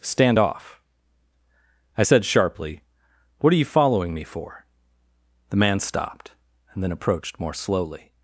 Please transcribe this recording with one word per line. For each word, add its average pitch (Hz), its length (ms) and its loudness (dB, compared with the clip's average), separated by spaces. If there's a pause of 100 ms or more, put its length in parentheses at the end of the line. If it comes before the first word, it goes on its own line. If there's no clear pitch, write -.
"'Stand 123 360 2
off!' - 420 -2 (1160)
I 110 60 2
said 110 240 4
sharply. 85 580 -2 (560)
'What 156 140 4
are 165 100 2
you - 20 0
following 110 480 2
me 78 120 -8
for?' - 420 -14 (840)
"The 101 60 0
man 101 220 2
stopped - 540 -8 (400)
and 98 100 -6
then 90 80 -2
approached - 480 -4
more 80 140 -6
slowly. 87 580 -6 (120)